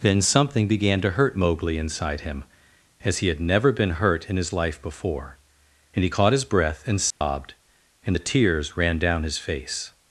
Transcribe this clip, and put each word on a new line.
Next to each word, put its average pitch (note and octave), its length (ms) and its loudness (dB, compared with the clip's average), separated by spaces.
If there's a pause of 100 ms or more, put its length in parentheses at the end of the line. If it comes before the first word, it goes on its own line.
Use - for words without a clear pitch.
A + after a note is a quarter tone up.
Then G2 200 4
something A#2+ 460 2
began G2+ 340 2
to G2 100 0
hurt B2+ 260 0
Mowgli E2+ 400 0
inside D#2 440 -6
him, C#2+ 220 -10 (580)
as - 180 -2
he G2 80 0
had D#2 120 -2
never G2+ 320 4
been F#2+ 300 -2
hurt F2+ 280 0
in G2 80 -2
his F2+ 140 -2
life E2 300 -2
before, D2 580 -8 (540)
and F2+ 100 2
he F#2 60 0
caught G2+ 260 4
his C3+ 120 0
breath D#2+ 420 0
and G2+ 140 0
sobbed, - 540 -4 (500)
and F#2+ 100 0
the E2+ 60 0
tears F2 580 0
ran E2+ 220 2
down E2+ 240 2
his D#2 160 -6
face. - 540 -8 (180)